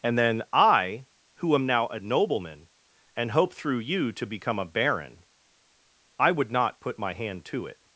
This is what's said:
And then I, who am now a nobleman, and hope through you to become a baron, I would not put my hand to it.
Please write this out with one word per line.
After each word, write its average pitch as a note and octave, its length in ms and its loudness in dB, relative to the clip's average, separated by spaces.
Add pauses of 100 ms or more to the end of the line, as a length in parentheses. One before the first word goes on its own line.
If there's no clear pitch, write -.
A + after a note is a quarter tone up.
And A#2+ 140 2
then A#2 340 2
I, C3 540 4 (300)
who D#3+ 200 2
am C3+ 100 2
now A#2+ 220 2
a A2 120 -8
nobleman, G2+ 680 0 (480)
and A#2+ 160 -2
hope D3 220 2
through C3 260 -4
you C3+ 340 -2
to - 120 -6
become G#2+ 340 -4
a F#2+ 60 -2
baron, E2+ 540 -2 (960)
I D3 140 4
would C#3 200 -2
not B2 280 0
put - 200 -8
my G2 160 -4
hand F#2 340 -8
to B2+ 220 -6
it. - 100 -14 (180)